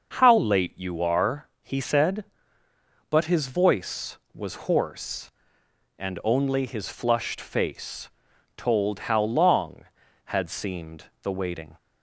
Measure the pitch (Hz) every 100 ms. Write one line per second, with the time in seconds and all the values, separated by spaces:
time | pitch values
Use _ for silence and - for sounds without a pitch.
0 | _ - 254 233 113 98 90 - 90 85
1 | 85 85 101 147 - _ - 139 - 147
2 | 160 202 - _ _ _ _ _ _ _
3 | _ 151 160 170 131 135 180 107 - -
4 | - - _ - 101 - - 160 80 78
5 | - - - _ _ _ _ _ _ _
6 | 95 90 107 127 139 135 131 117 95 -
7 | 120 117 - - - 120 85 - - -
8 | - _ _ _ _ - - 110 101 104
9 | - 110 107 123 180 120 80 78 - _
10 | _ _ - 98 90 - 101 90 80 80
11 | - _ 101 95 92 85 80 87 _ _